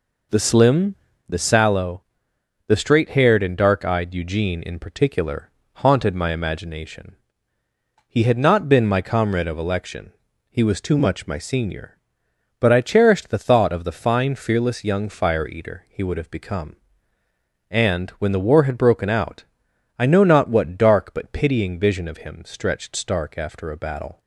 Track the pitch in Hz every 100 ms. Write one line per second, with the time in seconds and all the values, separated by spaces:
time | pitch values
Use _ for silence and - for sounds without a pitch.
0 | _ _ _ 107 - 117 117 151 202 190
1 | _ _ _ 87 - 113 110 98 90 90
2 | _ _ _ _ _ _ - 107 - 151
3 | - 139 123 110 95 90 101 101 92 87
4 | 87 90 87 101 101 85 - 87 - -
5 | 143 - 78 71 - _ _ _ 131 135
6 | 110 90 85 82 80 80 85 78 80 -
7 | - _ _ _ _ _ _ _ _ _
8 | _ 120 117 120 147 208 151 135 107 95
9 | - 117 107 90 85 78 82 90 - 60
10 | 52 _ _ _ _ - 113 98 - 147
11 | 113 - - 76 - 131 107 62 - _
12 | _ _ _ _ _ _ 120 120 - 220
13 | 233 196 - 110 - 120 95 87 87 -
14 | 117 120 135 135 - 113 120 120 104 101
15 | 107 - 87 80 78 82 - - _ -
16 | 92 85 82 82 - 98 78 - _ _
17 | _ _ _ _ _ _ _ 107 113 87
18 | 92 - 101 98 101 156 139 123 123 113
19 | 98 113 87 - _ _ _ _ _ -
20 | 127 180 196 151 - 113 80 90 110 101
21 | - - - - 147 127 95 87 101 92
22 | 82 80 80 80 78 - 98 76 - -
23 | - 92 76 - 76 - 82 76 78 76
24 | - -